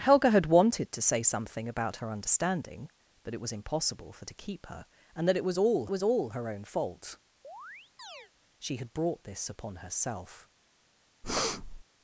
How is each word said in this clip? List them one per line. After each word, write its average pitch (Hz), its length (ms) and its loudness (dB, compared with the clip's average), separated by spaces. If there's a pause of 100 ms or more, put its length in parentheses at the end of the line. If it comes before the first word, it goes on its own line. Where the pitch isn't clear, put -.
Helga 269 300 8
had 190 160 6
wanted 175 460 6
to - 80 -4
say - 200 4
something 113 480 0
about 113 280 -4
her 113 120 -6
understanding 151 800 0 (340)
that 117 120 -8
it 92 60 -8
was 113 100 -6
impossible 117 600 -4
for - 140 -16
to - 100 -14
keep - 320 -10
her 165 180 -14 (300)
and 165 140 2
that 190 80 4
it 156 80 0
was 180 120 0
all 190 340 2
was 190 120 -2
all 202 280 2
her 113 220 -6
own 101 140 -8
fault. 101 520 -6 (1400)
She - 160 -8
had 120 180 -10
brought 160 300 -4
this - 260 -10
upon 101 280 -12
herself. - 720 -8 (1600)